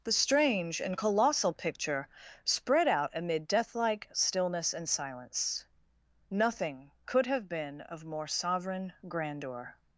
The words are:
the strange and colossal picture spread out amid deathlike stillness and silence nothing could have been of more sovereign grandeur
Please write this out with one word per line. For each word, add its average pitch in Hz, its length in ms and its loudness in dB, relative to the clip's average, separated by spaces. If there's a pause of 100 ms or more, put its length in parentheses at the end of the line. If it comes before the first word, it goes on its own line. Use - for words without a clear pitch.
the 226 80 -4
strange 214 680 4
and 185 160 -2
colossal 214 580 4
picture 147 540 -2 (380)
spread 311 420 2
out 147 260 2
amid 160 340 -2
deathlike 220 640 0
stillness 175 600 0
and 160 160 -6
silence - 760 -4 (680)
nothing 170 600 -2 (140)
could 254 220 2
have 240 220 -2
been 151 320 -6
of 160 240 -12
more 156 220 -6
sovereign 185 680 -2 (140)
grandeur 147 680 -6 (220)